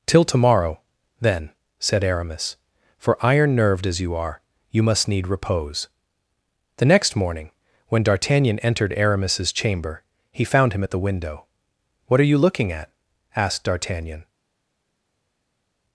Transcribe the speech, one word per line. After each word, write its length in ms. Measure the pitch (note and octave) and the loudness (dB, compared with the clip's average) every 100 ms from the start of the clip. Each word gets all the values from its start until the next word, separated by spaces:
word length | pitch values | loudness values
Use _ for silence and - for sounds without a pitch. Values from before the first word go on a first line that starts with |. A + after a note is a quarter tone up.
| - | 4
"Till 160 | E3 | 2
tomorrow, 580 | E3 B2+ B2 G#2+ E2+ D#2 _ _ _ _ | 4 2 4 4 2 -6 _ _ _ _
then," 320 | A2+ F2 D#2 _ _ _ | -2 -2 -8 _ _ _
said 260 | - G#2 | -2 0
Aramis; 540 | F#2 F2 E2+ D#2+ - - _ _ _ _ | 0 -2 -6 -8 -10 -12 _ _ _ _
"for 260 | - - | -2 0
iron 320 | A#2 C#3+ D3 | 2 2 2
nerved 300 | B2 G#2+ F#2 | 4 2 2
as 160 | F#2+ F2 | -2 -4
you 140 | F#2 | -4
are, 260 | E2 E2 D#2 _ _ _ | -4 -6 -10 _ _ _
you 100 | A2 | 0
must 260 | A2 G#2+ - | 2 0 0
need 200 | G2 F2+ | -2 -2
repose." 640 | F#2+ - F2+ D2 D2+ - _ _ _ _ _ _ _ _ - | -6 -2 -4 -4 -10 -12 _ _ _ _ _ _ _ _ 0
The 80 | |
next 300 | C3 G3 - | 4 4 2
morning, 360 | - F2+ E2 D#2 _ _ _ _ | -2 -4 -6 -12 _ _ _ _
when 140 | A2+ | 0
D'Artagnan 540 | G#2+ G2 - C#3+ C3 G#2+ | 2 2 2 2 2 0
entered 340 | A#2 A#2 G#2 | -2 0 -2
Aramis's 580 | - G#2 G2 F#2+ - F2+ | 0 0 0 -2 -2 -4
chamber, 520 | - A2+ F#2 D#2 D#2 _ _ _ | -2 -2 -2 -6 -10 _ _ _
he 120 | - | -6
found 300 | A2+ C#3 C3 | 0 2 2
him 100 | G2 | 0
at 100 | G2 | -4
the 140 | F#2 G2 | -4 -4
window. 420 | F#2+ D#2+ D2+ _ _ _ _ _ _ _ | -4 -8 -12 _ _ _ _ _ _ _
"What 160 | B2+ | 2
are 80 | C#3+ | 4
you 80 | C#3+ | 4
looking 340 | F#3 - G#2 | 2 2 -4
at?" 180 | D#2+ D#2+ _ _ _ _ - | -4 -12 _ _ _ _ -4
asked 280 | G2 - | -2 -2
D'Artagnan. 640 | - F2+ - F2 D#2+ D#2 - _ _ _ _ _ _ _ _ _ _ _ _ _ _ _ _ | -4 -4 -4 -8 -8 -14 -18 _ _ _ _ _ _ _ _ _ _ _ _ _ _ _ _